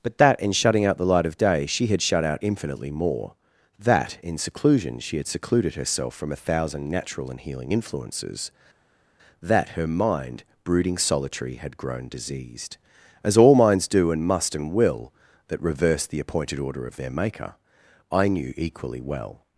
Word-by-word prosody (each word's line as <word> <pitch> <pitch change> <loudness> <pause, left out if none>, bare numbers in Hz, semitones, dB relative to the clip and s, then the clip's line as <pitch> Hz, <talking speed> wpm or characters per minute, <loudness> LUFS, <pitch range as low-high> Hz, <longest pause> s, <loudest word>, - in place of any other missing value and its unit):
But - - -6
that, - - +7
in 100 0 -1
shutting 105 +2 +4
out 100 - +2
the 90 - -2
light 90 -2 +4
of 80 -1 -5
day, 70 - +3
she 115 +12 0
had 100 -5 +1
shut 85 -2 +3
out 75 -2 -1
infinitely 70 -10 -5
more; 85 +4 -4 0.4
that, - - +2
in 85 -2 -8
seclusion, 115 - +1
she - - -5
had - - -6
secluded - - 0
herself - - -2
from 75 -1 -7
a 70 - -8
thousand 80 -3 -3
natural 85 -6 -5
and 65 - -11
healing 65 +6 -8
influences; 105 - -5 0.9
that, - - +2
her 80 -1 -4
mind, 80 - -2 0.2
brooding 90 +1 0
solitary, 70 -6 -1
had - - -12
grown 65 -1 -8
diseased, 60 -2 -10 0.5
as 105 +2 +3
all 135 +5 +12
minds 105 -7 +6
do 90 -5 +3
and 80 0 -2
must 90 -3 +1
and 75 +1 -5
will 115 +6 +1 0.3
that - - -6
reverse 80 -4 +1
the - - -7
appointed 70 - -4
order 65 -3 -6
of 60 - -13
their 65 -1 -8
Maker, - - -5 0.6
I 95 +2 +4
knew 75 -10 -2
equally 80 -6 -7
well. 70 +1 -9
80 Hz, 175 wpm, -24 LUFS, 70-95 Hz, 0.9 s, all